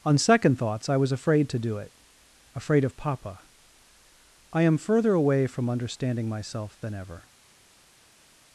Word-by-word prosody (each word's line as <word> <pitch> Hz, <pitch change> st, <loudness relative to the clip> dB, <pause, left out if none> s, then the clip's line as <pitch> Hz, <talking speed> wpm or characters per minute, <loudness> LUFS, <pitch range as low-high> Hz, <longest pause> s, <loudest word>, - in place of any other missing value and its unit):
On 150 Hz, -2 st, +4 dB
second 165 Hz, -, +5 dB
thoughts, 110 Hz, +1 st, -4 dB
I 140 Hz, -, +2 dB
was 135 Hz, 0 st, +1 dB
afraid 150 Hz, +2 st, +2 dB
to 125 Hz, -, -3 dB
do 115 Hz, -2 st, -4 dB
it. 105 Hz, -, -13 dB, 0.6 s
Afraid 145 Hz, -3 st, +2 dB
of 130 Hz, -, -6 dB
papa! 125 Hz, -10 st, -7 dB, 1.1 s
I 160 Hz, -, +2 dB
am 160 Hz, -2 st, +5 dB
further 220 Hz, +8 st, +2 dB
away 140 Hz, -6 st, +3 dB
from 125 Hz, -1 st, -4 dB
understanding 120 Hz, -1 st, -4 dB
myself 105 Hz, 0 st, -9 dB
than 115 Hz, -2 st, -9 dB
ever. 95 Hz, -3 st, -14 dB
130 Hz, 145 wpm, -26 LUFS, 110-150 Hz, 1.1 s, second